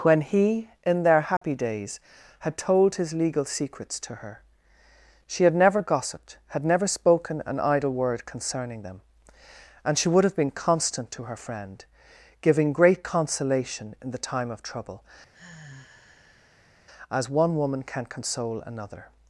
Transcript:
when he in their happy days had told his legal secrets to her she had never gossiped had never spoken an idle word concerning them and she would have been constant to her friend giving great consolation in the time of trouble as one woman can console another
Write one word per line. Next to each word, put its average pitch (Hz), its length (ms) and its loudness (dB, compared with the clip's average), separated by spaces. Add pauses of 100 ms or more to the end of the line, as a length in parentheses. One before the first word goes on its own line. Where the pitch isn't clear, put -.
when 160 180 6
he 208 480 0 (140)
in 175 200 2
their 160 180 6
happy 151 320 -2
days 110 460 -6 (400)
had - 180 -6
told 190 380 4
his 160 180 -4
legal 160 320 0
secrets - 540 -8
to - 160 -12
her 104 260 -16 (840)
she - 160 0
had 175 100 8
never 185 300 6
gossiped - 540 -4 (120)
had 143 160 -6
never 180 220 2
spoken 170 580 2
an 135 140 -4
idle 139 320 2
word 127 340 -2
concerning 120 580 -8
them 95 200 -14 (840)
and 123 140 0
she - 120 0
would 180 140 6
have 190 140 0
been 143 140 0
constant - 600 -2
to - 120 -12
her 117 120 -10
friend 101 500 -12 (580)
giving 151 300 4
great 175 300 6
consolation 135 960 -4
in 131 120 -10
the 123 80 -8
time 123 320 -6
of 107 100 -12
trouble 104 400 -12 (2000)
as 127 180 -2
one 160 260 2
woman 139 280 -2
can 123 240 -8
console 117 580 -8
another 104 460 -14 (180)